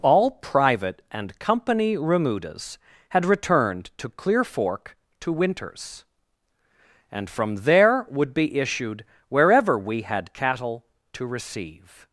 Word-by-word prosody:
All 230 +8 +5
private 120 - 0
and 100 -2 -10
company 220 -1 0
remudas 155 - -2 0.3
had 185 -1 +2
returned 170 - +1
to 130 - -9
Clear 205 - 0
Fork 230 - -5 0.2
to 170 - -5
winters, 180 +1 -5 1.1
and 100 -2 -8
from 105 -1 -4
there 210 - +5
would 140 -1 -2
be 155 -2 0
issued 115 -5 -4 0.2
wherever 170 - +5
we 110 +2 -5
had 100 -4 -6
cattle 125 -3 -3 0.3
to 125 - -8
receive. 95 -8 -11
135 Hz, 120 wpm, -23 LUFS, -, 1.1 s, All